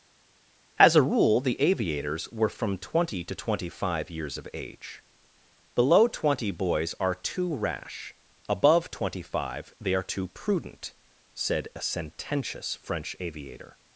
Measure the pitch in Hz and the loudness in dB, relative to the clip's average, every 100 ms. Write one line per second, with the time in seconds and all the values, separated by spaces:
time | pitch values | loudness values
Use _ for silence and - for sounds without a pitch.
0 | _ _ _ _ _ _ _ - 180 156 | _ _ _ _ _ _ _ 6 8 8
1 | 131 240 139 110 139 101 151 165 92 73 | 4 4 6 4 2 0 2 2 0 0
2 | 71 78 - 110 107 - 107 95 - 165 | -2 -4 -6 0 0 2 -2 -2 -2 -2
3 | 170 95 85 92 - 104 87 - 95 82 | 0 -4 -6 -6 -2 -2 -4 -4 -2 -2
4 | 76 80 73 73 71 80 62 53 - - | -4 -6 -6 -8 -8 -8 -10 -12 -16 -16
5 | _ _ _ _ _ _ _ - 127 175 | _ _ _ _ _ _ _ 0 6 6
6 | 233 - 151 139 104 85 92 80 82 - | 6 2 0 2 -2 0 0 2 0 -2
7 | 95 92 - - 180 135 98 64 - - | -2 -2 -6 -4 -4 -2 -2 -4 -10 -12
8 | - - _ _ - 98 143 170 165 - | -14 -18 _ _ -4 4 6 6 2 -4
9 | 98 92 82 85 67 65 - _ 98 95 | -4 -4 -4 -4 -2 -8 -12 _ 0 0
10 | 92 - 95 - - 190 - - - _ | 0 -4 -4 -4 -2 -2 -2 -12 -16 _
11 | _ _ _ - - 78 73 - - 87 | _ _ _ -8 -2 -2 -2 -8 -6 -4
12 | 78 - - 143 127 - - - - 85 | -6 -10 -4 -4 -4 -8 -10 -10 -6 -6
13 | 78 - 87 76 69 62 - - _ | -6 -6 -8 -6 -12 -12 -16 -20 _